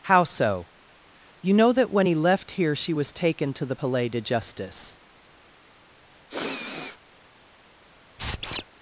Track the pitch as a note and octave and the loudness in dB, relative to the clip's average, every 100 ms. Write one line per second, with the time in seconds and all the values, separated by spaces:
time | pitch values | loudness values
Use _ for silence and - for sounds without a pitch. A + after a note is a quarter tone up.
0 | - F#3 E3+ - A#2+ F#2 F2 _ _ - | 6 4 4 0 0 0 -8 _ _ -20
1 | _ - - - F3+ G3+ A#3 B3+ B3 G3+ | _ -20 -20 -6 2 4 4 4 2 2
2 | F#3+ D#3+ E3 F#3+ - - E3 D3 - D3+ | 2 4 4 2 -2 -2 0 0 -2 -2
3 | C#3+ - E3+ D#3 C#3 C3 C3 C#3 C3 B2+ | -4 0 -2 0 -4 -4 -6 -4 -2 0
4 | A#2+ A#2 G#2+ A#2+ - - F#2+ - - - | -2 -4 -2 -2 -2 -12 -12 -14 -20 -20
5 | - _ _ _ - _ _ _ _ _ | -20 _ _ _ -20 _ _ _ _ _
6 | _ - _ - - - - - - - | _ -20 _ -10 -8 -8 -10 -12 -14 -18
7 | _ _ _ _ _ _ _ _ _ - | _ _ _ _ _ _ _ _ _ -20
8 | _ - - - - - - - | _ -10 -8 -4 0 0 -2 -20